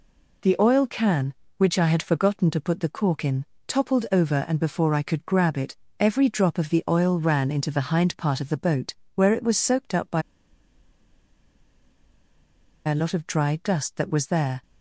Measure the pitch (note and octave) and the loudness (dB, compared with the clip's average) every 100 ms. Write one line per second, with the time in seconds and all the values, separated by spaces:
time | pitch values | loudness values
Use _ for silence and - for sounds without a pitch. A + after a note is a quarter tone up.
0 | _ _ _ _ F#3+ F#3 A3 C4+ C4+ - | _ _ _ _ 0 2 4 2 0 0
1 | A3 D#3 C3+ - - _ F#3+ F#3 E3 E3 | 0 2 -2 -6 -20 _ 0 2 2 0
2 | - D#3+ G3 G3+ E3+ D#3 - E3+ D#3+ - | 0 2 2 2 0 0 -4 -2 -4 -2
3 | G3 D#3 C#3 C3 C#3+ - - C4 C4+ B3+ | -2 0 -2 -2 -6 -16 -6 -4 0 -2
4 | G#3+ F#3+ D#3+ C#3+ - D#3+ D#3 - D#3+ D3+ | 2 0 2 0 -2 -2 -2 0 0 0
5 | D3 D#3 - F#3+ E3+ C#3+ C3 - - _ | -2 -6 0 0 2 0 -6 -10 -20 _
6 | G#3+ B3 C4+ - F#3 - D#3 E3 - E3+ | 0 2 0 2 0 0 0 0 2 0
7 | F3+ F3+ D#3+ C#3+ C3+ D3 D3 C#3+ C3 E3 | 2 2 2 0 0 -2 -2 -4 0 0
8 | F3+ - D3+ C3+ C#3 D3 F3+ C#3+ - - | 0 0 -4 -2 -4 -2 0 -2 -4 -14
9 | - - F#3+ A3 A#3 G#3+ - C4 _ F3 | -10 0 2 2 0 -2 0 -2 _ -4
10 | - D#3+ - _ _ - _ _ _ _ | -2 -4 -4 _ _ -20 _ _ _ _
11 | _ _ _ _ _ _ _ _ _ _ | _ _ _ _ _ _ _ _ _ _
12 | _ _ _ _ _ _ _ _ D3+ D3+ | _ _ _ _ _ _ _ _ -2 0
13 | E3 F3 - D#3+ D3 D#3 - E3+ - - | 0 -2 -2 -2 0 -2 -2 -2 -4 -6
14 | G3 D#3 - E3+ C#3 B2+ _ _ | -2 -2 0 -2 -2 -4 _ _